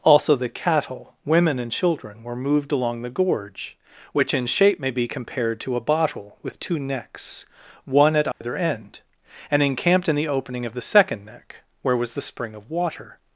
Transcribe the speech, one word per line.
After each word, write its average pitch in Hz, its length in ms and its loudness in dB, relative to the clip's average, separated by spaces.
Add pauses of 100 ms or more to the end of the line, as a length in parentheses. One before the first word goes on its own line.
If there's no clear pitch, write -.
Also 151 320 6
the 123 140 -4
cattle, 135 640 -2 (120)
women 156 340 2
and 120 120 -6
children 113 520 -2
were 120 120 -8
moved 139 360 0
along 120 320 -2
the 123 60 -6
gorge, 127 680 -4 (360)
which 139 200 2
in 127 140 0
shape 202 320 4
may 135 100 -2
be 120 180 -2
compared 117 520 -4
to 127 160 -4
a 120 60 0
bottle 143 600 -2
with - 180 -8
two 165 200 -4
necks, - 680 -6 (400)
one 143 300 6
at 151 120 4
either 123 280 -6
end, 151 460 -4 (500)
and 147 100 2
encamped 175 480 2
in 147 60 2
the 151 120 0
opening 131 380 -4
of 113 80 -6
the 120 80 -6
second 160 420 4
neck, 110 340 -20 (260)
where 127 140 2
was 120 180 -2
the 143 60 -2
spring 110 340 -6
of 107 140 -16
water. 160 480 -6 (180)